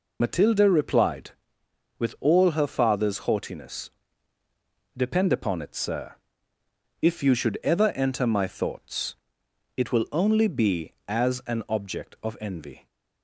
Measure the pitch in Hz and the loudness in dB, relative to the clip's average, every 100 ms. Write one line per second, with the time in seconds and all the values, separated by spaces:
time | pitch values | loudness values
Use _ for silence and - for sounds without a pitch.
0 | _ _ 120 - 214 202 202 170 147 120 | _ _ -2 2 2 4 4 4 4 2
1 | 95 69 - _ _ _ _ _ _ _ | 2 0 -14 _ _ _ _ _ _ _
2 | 117 - 143 180 185 151 143 - 117 104 | -4 0 4 4 4 2 -2 2 2 2
3 | 107 98 - 107 - 85 65 - - _ | 0 -2 -2 -2 -2 -12 -10 -12 -14 _
4 | _ _ _ _ _ _ _ _ _ 123 | _ _ _ _ _ _ _ _ _ -6
5 | 123 180 190 139 110 90 73 - - 78 | -2 0 0 0 -2 -4 -6 -8 -6 -6
6 | 64 - _ _ _ _ _ _ _ _ | -8 -16 _ _ _ _ _ _ _ _
7 | 170 - 139 123 113 101 135 170 208 - | 0 2 0 2 0 -2 -2 0 0 0
8 | 135 127 123 107 95 - 85 - _ - | -4 0 0 0 -2 -2 -4 -4 _ -8
9 | - - _ _ _ _ _ - 123 117 | -8 -12 _ _ _ _ _ -6 0 0
10 | 104 151 208 220 220 127 107 87 80 _ | 0 0 2 2 0 2 2 0 -6 _
11 | - 110 123 127 - 117 - 110 101 82 | -6 0 0 -2 -4 -6 -2 -4 -4 -8
12 | - - 113 110 107 87 71 69 _ _ | -10 -8 -8 -6 -8 -8 -10 -16 _ _
13 | _ _ | _ _